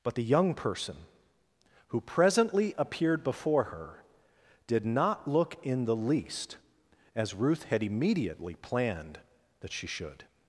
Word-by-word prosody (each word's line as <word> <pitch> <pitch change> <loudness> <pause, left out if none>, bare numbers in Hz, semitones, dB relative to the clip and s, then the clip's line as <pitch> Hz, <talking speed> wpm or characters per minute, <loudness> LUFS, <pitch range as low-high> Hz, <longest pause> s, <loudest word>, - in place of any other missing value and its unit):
But 120 0 -3
the 120 - -1
"young 155 +8 +4
person" - - -4 0.9
who 115 - -2
presently 200 - +4
appeared 160 -1 0
before 150 +3 +1
her 80 -2 -13 0.6
did 115 -2 0
not 145 - +1
look 160 +3 +2
in 130 -2 -1
the 115 0 +1
least 110 +1 -2 0.6
as 110 -3 -2
Ruth 145 +9 +1
had 110 -1 0
immediately 105 - -1
planned 95 -10 -3 0.4
that - - -12
she - - -5
should. - - -8
125 Hz, 130 wpm, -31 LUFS, 110-165 Hz, 0.9 s, young